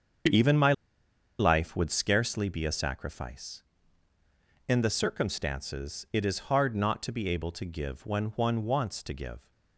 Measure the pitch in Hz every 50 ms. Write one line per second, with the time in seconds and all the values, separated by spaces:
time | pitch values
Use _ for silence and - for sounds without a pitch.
0 | _ _ _ _ _ - - 107 117 143 147 151 143 143 - _ _ _ _ _
1 | _ _ _ _ _ _ _ - 101 85 80 80 82 - - 92 85 76 - -
2 | - - 101 110 120 - - 110 101 98 85 82 78 76 76 - - 69 65 -
3 | - 73 - - - 62 65 - - - - - _ _ _ _ _ _ _ _
4 | _ _ _ _ _ _ _ _ _ _ _ _ _ - 123 123 113 110 - -
5 | - - - - 143 98 - - - 73 69 69 - - 73 69 69 71 - -
6 | - _ - 107 101 101 92 - - - 135 139 139 131 113 101 104 107 - -
7 | - - 117 120 104 92 87 85 82 85 85 - - 87 80 80 73 69 65 -
8 | - 104 104 104 107 107 110 - 117 117 117 113 107 110 127 147 127 98 - -
9 | - - 73 67 69 60 58 60 _ _ _ _ _ _ _